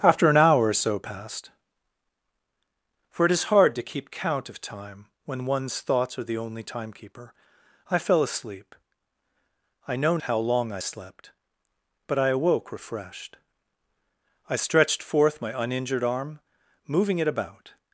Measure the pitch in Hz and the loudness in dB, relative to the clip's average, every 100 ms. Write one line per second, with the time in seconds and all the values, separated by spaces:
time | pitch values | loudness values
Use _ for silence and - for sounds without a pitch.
0 | 190 - 160 147 160 143 110 104 113 104 | 6 6 6 6 6 6 2 0 -2 -4
1 | - 101 110 - - _ _ _ _ _ | -6 -12 -12 -14 -14 _ _ _ _ _
2 | _ _ _ _ _ _ _ _ _ _ | _ _ _ _ _ _ _ _ _ _
3 | _ - 170 175 - 208 170 120 - 143 | _ 0 2 2 4 6 6 2 -8 -10
4 | - - 180 143 - - - 104 101 101 | -10 -8 -4 -4 -6 -14 -12 -12 -14 -16
5 | 104 _ - 131 127 135 135 - - 127 | -20 _ -10 -8 -2 -4 -4 -8 0 0
6 | 127 - 117 113 113 113 110 120 110 107 | 0 -6 -6 -6 -6 -10 -10 -10 -10 -14
7 | 104 - 120 _ _ _ _ _ _ 175 | -20 -18 -20 _ _ _ _ _ _ -2
8 | - 175 139 - 113 98 _ - _ _ | 2 2 2 -2 -8 -14 _ -20 _ _
9 | _ _ _ _ _ _ _ _ - 127 | _ _ _ _ _ _ _ _ -8 -2
10 | 151 170 - 113 113 123 117 98 - - | 0 0 0 -2 2 0 -2 -6 -6 -8
11 | 92 - - _ _ _ _ _ _ _ | -16 -20 -20 _ _ _ _ _ _ _
12 | - 135 131 131 170 135 - 110 - 110 | -4 0 2 2 2 2 -2 -14 -8 -10
13 | 92 - - - _ _ _ _ _ _ | -10 -16 -18 -20 _ _ _ _ _ _
14 | _ _ _ _ - 127 - 160 151 - | _ _ _ _ -6 -4 4 4 4 0
15 | - 151 151 151 110 127 120 131 127 127 | 0 4 4 2 -8 -4 -2 -2 -2 -2
16 | 120 127 143 151 _ _ _ _ - 151 | 0 -2 -6 -14 _ _ _ _ -2 0
17 | 202 175 151 123 90 - - _ _ | 2 0 0 -2 -6 -12 -20 _ _